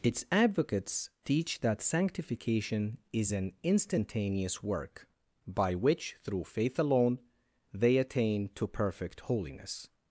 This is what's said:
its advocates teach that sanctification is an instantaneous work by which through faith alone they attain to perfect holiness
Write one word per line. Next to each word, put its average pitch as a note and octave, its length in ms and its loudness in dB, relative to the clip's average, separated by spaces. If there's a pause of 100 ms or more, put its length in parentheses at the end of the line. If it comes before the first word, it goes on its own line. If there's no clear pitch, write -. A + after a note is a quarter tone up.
its - 280 0
advocates F#3 800 0 (120)
teach D3+ 360 0
that A2 220 0
sanctification A#2 1160 -2 (160)
is A2 180 0
an F#2+ 300 -2
instantaneous G2+ 1000 0
work F#2+ 440 -6 (380)
by F#2 300 0
which B2+ 480 0
through F#2+ 200 -4
faith A2+ 360 -2
alone B2+ 400 4 (520)
they A#2+ 260 4
attain A2 580 0
to - 100 -2
perfect F#2+ 560 -4
holiness - 680 -6 (200)